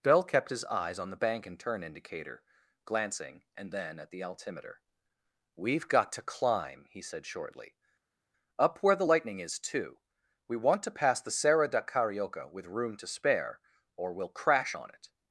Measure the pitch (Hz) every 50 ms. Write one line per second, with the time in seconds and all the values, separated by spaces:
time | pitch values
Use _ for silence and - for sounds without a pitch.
0 | - 139 151 180 180 - - 135 - - 131 113 - - 110 98 87 85 90 98
1 | 92 95 95 95 120 110 113 113 - 98 90 85 - 120 113 101 85 80 76 82
2 | _ - - 82 76 67 60 - _ _ _ _ _ _ _ _ _ - 110 110
3 | 110 101 98 - 76 65 73 - _ _ _ - 101 92 101 101 90 78 80 80
4 | 76 _ - 92 92 90 90 - - 107 90 73 64 - - _ _ _ _ _
5 | _ _ _ _ _ _ _ _ _ _ _ - 90 117 139 156 - - - 123
6 | 104 - - - - - - - 135 123 113 98 78 67 65 69 71 _ _ 95
7 | 87 - - 80 73 - - 90 78 - _ - - - _ _ _ _ _ _
8 | _ _ _ _ _ _ _ _ _ _ _ - 139 165 - - - 196 196 185
9 | 190 160 160 160 - 117 98 95 87 82 - - - - - 135 92 67 - _
10 | _ _ _ _ _ _ _ _ _ - 120 117 113 135 180 202 - - - -
11 | 147 135 123 - - 110 - - - 151 156 160 151 139 - 113 - - - 135
12 | 117 107 101 104 101 90 - 87 65 73 82 95 87 87 92 113 120 117 107 104
13 | - - - - - 147 127 87 69 55 53 - _ _ _ _ _ _ _ -
14 | 90 92 87 95 92 87 _ - - 160 143 131 131 - - 78 60 - - _
15 | - - _ _ _ _